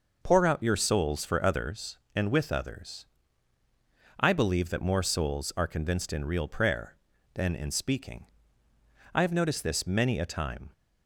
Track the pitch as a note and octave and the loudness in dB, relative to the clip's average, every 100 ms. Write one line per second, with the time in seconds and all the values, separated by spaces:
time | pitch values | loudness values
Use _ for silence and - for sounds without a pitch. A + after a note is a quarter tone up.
0 | _ _ - F3+ F3 D3 A2+ G2+ - G#2+ | _ _ 4 6 6 2 2 2 4 2
1 | D2+ D2 - - F#2+ D2 A#1+ G#2 - - | 2 -2 -2 2 2 0 -6 -8 -12 -16
2 | _ G#2 G2+ D3 - C2+ - - - - | _ -2 0 0 0 -4 -4 -12 -16 -18
3 | - _ _ _ _ _ _ _ _ _ | -20 _ _ _ _ _ _ _ _ _
4 | - - D#3+ F3+ G#2 F2+ E2+ E2+ F#2 F#2+ | -20 0 2 4 4 4 2 0 2 2
5 | F#2 - D2+ C#2+ C#2 - E2+ - D#2 F2+ | 2 0 0 -2 -4 -2 -2 -2 -2 -2
6 | - D2+ C#2+ F2 D2+ - A2 B1 A1 _ | -2 -4 -2 -2 -4 0 0 0 -8 _
7 | _ _ _ - F2+ E2+ D2 - - C3+ | _ _ _ -4 -2 -2 -4 -4 -2 -4
8 | - A#1 - _ _ _ _ _ _ _ | -4 -16 -18 _ _ _ _ _ _ _
9 | - - F3 E3+ E3 - D#2+ D#2 - G2+ | -6 0 0 2 0 0 -2 -2 0 2
10 | B2 F2+ E2 - C#2+ A#1+ C2 _ _ _ | 2 0 -4 -4 -6 -6 -14 _ _ _